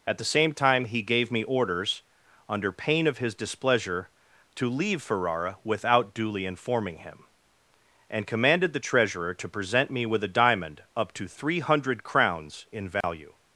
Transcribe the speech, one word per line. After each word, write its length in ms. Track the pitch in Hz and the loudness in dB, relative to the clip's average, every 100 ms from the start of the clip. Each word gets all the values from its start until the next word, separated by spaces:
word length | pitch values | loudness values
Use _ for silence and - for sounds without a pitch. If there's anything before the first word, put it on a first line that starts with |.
| - | -4
At 100 | 107 | -4
the 80 | |
same 280 | 117 156 160 | 2 2 2
time 320 | 151 135 131 | 4 4 4
he 160 | 123 117 | 2 -4
gave 300 | 101 117 117 | 0 0 2
me 120 | 120 | -2
orders, 600 | 107 131 107 87 98 - _ _ _ _ - | 0 0 0 0 -2 -6 _ _ _ _ -6
under 220 | 104 98 | -2 -2
pain 360 | - - 156 160 | -2 0 2 2
of 120 | 120 | 0
his 160 | 120 | -6
displeasure, 720 | 104 110 - 135 123 95 90 90 _ _ _ _ | -4 -8 -2 2 2 2 -6 -6 _ _ _ _
to 140 | - 123 | -4 -2
leave 320 | 131 208 185 | 0 -2 -2
Ferrara 560 | - 101 90 82 87 98 | -2 -2 0 -2 -4 -6
without 500 | 110 107 117 120 107 | -4 -2 4 4 4
duly 320 | 113 110 101 | -4 -4 -2
informing 520 | 95 90 - 120 98 80 | -4 -6 -2 -2 -2 -8
him; 280 | 85 - - _ _ _ _ _ _ _ _ | -16 -18 -20 _ _ _ _ _ _ _ _
and 180 | 110 104 | -6 -2
commanded 460 | 113 131 175 180 | 2 4 4 2
the 60 | 143 | -2
treasurer 540 | - 127 107 90 85 | 2 2 2 0 -6
to 140 | 90 87 | -6 -8
present 440 | 104 92 120 135 | -8 0 0 0
me 140 | 127 | -4
with 180 | 117 110 | -2 0
a 40 | 101 | 0
diamond 560 | 92 120 107 80 73 - | 4 4 4 -4 -12 -10
up 180 | - 107 | -6 -4
to 140 | - 95 | -6 -12
three 320 | - 143 175 | -6 -4 -2
hundred 440 | 135 151 131 120 | 2 0 2 -4
crowns 640 | - 139 113 85 76 - - | 0 2 2 0 -8 -16 -12
in 180 | 113 98 | -10 -4
value. 440 | 98 90 82 73 _ _ | -2 -4 -6 -14 _ _